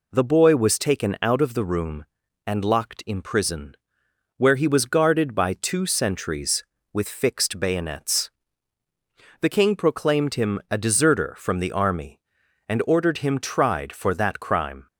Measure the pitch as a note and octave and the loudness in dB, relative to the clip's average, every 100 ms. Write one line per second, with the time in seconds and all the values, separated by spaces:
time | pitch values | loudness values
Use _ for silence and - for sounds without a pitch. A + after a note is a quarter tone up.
0 | _ B2 B2+ D#3 D#3+ D3 A2 - D3 C#3+ | _ 0 2 6 6 6 2 2 0 0
1 | G#2 - A2+ B2+ D3 A#2+ F#2 F2 E2 D2+ | 0 0 0 2 0 -2 -2 -2 -2 -8
2 | - _ _ _ - G#2 G2+ A2+ A2+ - | -14 _ _ _ -6 -4 0 0 0 -14
3 | - G2 - A2 F#2 E2 C#2+ _ _ _ | -8 -8 -2 -2 0 -6 -10 _ _ _
4 | _ _ _ _ C3 C3+ D3+ C#3 B2 E3+ | _ _ _ _ 2 2 2 0 2 2
5 | D#3+ D#3+ D3 G#2 F#2 F#2+ - F#3 F#3 - | 2 2 0 0 -2 -2 -4 -4 -2 -2
6 | A2+ F#2 - D2+ C#2+ - - _ _ G#2 | -2 -4 -6 -6 -4 -4 -6 _ _ -6
7 | G2+ - B2 - - F2+ F#2+ F2+ E2 C#2+ | -6 -2 -2 0 -6 -2 -2 -2 -4 -8
8 | - - - _ _ _ _ _ _ _ | -4 -4 -4 _ _ _ _ _ _ _
9 | _ _ - _ D#3+ - G3+ G3 E3 - | _ _ -20 _ 0 2 2 2 0 2
10 | D3+ D3 D3 B2+ G#2+ G2+ _ G#2+ A2+ G#2 | 0 2 0 0 -2 -2 _ -2 0 2
11 | D#3 B2+ C#2 - - F2+ F2+ F#2+ G2 F2 | 4 2 -2 -6 -4 -2 -2 0 0 0
12 | C#2 _ _ _ _ _ - G#2+ - E3 | -8 _ _ _ _ _ -6 -4 2 2
13 | E3+ D3 C#3+ C#3 - - C3+ D#2+ C#2+ - | 2 -2 -2 -2 -2 0 0 0 -6 -4
14 | G2+ F2+ G#2 - - F#2+ D2 C#2 - | -4 0 -2 -4 -2 -2 -2 -10 -20